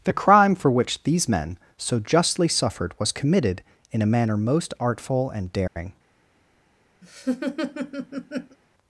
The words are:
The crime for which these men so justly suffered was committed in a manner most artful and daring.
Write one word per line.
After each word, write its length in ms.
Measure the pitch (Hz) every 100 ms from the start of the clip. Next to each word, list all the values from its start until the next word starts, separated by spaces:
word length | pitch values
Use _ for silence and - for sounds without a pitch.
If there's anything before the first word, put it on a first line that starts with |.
The 100 | -
crime 420 | 135 - 208 202
for 160 | 185 143
which 320 | 123 117 -
these 260 | - 170 151
men 300 | 92 76 87 _ -
so 220 | - 120
justly 480 | 107 160 175 - 170
suffered 520 | - 123 - 87 -
was 120 | -
committed 500 | - 139 190 113 90 _ _ _
in 100 | 117
a 60 | 107
manner 280 | 120 113
most 380 | 104 107 156 - -
artful 500 | 120 113 - 131 131
and 240 | 107 90
daring. 400 | 98 92 87 87 - _ _ _ _ _ _ _ _ _ _ 180 - - 254 285 285 285 302 269 277 - 277 - 294 - - _ _